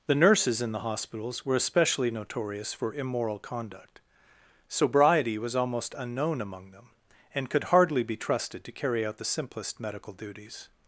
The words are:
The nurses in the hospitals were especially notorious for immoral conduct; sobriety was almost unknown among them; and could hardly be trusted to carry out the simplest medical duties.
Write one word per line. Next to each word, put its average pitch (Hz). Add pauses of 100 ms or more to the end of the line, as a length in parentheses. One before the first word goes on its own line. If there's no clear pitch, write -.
The 143
nurses 143
in 117
the 110
hospitals 113
were 131
especially 131
notorious 107
for 110
immoral 123
conduct; 110 (680)
sobriety 143
was 117
almost 123
unknown 135
among 95
them; 101 (480)
and 135
could 143
hardly 160
be 113
trusted -
to -
carry 117
out 107
the 110
simplest -
medical 104
duties. 104 (180)